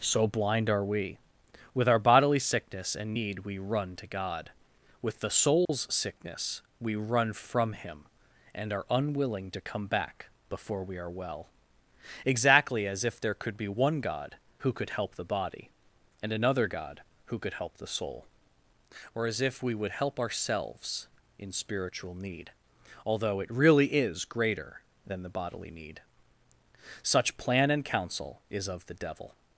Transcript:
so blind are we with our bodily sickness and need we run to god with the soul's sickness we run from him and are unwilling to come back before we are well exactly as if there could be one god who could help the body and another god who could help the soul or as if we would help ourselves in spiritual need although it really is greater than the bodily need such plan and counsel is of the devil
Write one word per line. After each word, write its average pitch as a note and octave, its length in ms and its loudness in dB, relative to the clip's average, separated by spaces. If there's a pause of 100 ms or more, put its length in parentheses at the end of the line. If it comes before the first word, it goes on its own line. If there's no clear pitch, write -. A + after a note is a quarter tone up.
so A2 220 4
blind G#2+ 420 2
are G#2 160 4
we G2+ 360 -2 (560)
with B2 120 4
our A#2 120 6
bodily C3+ 400 8
sickness - 600 -4
and G#2+ 160 -4
need G2+ 280 -2
we G2 180 -6
run F#2+ 380 -2
to F#2 100 -16
god F2+ 440 -6 (520)
with A2+ 160 -2
the G#2 120 -2
soul's D3+ 600 2
sickness - 720 -6 (180)
we A2+ 160 -2
run A2 380 0
from A2+ 400 -2
him D#2 320 -12 (500)
and G#2 180 -4
are G2 180 -2
unwilling B2+ 600 0
to F#2 100 -8
come G#2 260 -6
back G2 400 -4 (220)
before F#2+ 360 -6
we F#2 140 -8
are F2 120 -8
well F2 380 -8 (760)
exactly C3 640 6
as G2 160 -4
if A#2 180 -2
there G#2+ 140 0
could G#2 220 -6
be A2 100 -4
one C3 320 2
god D2+ 380 -6 (220)
who C3 120 0
could G#2+ 200 -6
help - 260 -4
the F#2 80 -8
body F#2+ 440 -4 (540)
and G#2+ 100 -4
another A#2 360 2
god D2+ 320 -8 (240)
who A2+ 140 -6
could G2 160 -4
help - 240 -6
the - 80 -10
soul C2+ 380 -6 (920)
or A#2 100 -2
as A2+ 140 -2
if C3 240 0
we A#2+ 100 0
would G#2 180 -2
help C#3 280 -2
ourselves - 880 -4 (320)
in G2 100 -10
spiritual F#2 640 -6
need F2+ 380 -10 (520)
although G#2+ 360 0
it - 100 -6
really C#3+ 360 8
is G#2 380 0
greater A2 560 -2 (240)
than F#2 200 -8
the F2+ 120 -10
bodily F2 360 -6
need D#2+ 300 -16 (1000)
such - 340 2
plan C3 320 4
and D3 160 2
counsel E2+ 540 -4 (100)
is G2 200 -4
of F2+ 180 -8
the F#2 80 -10
devil E2+ 400 -10 (240)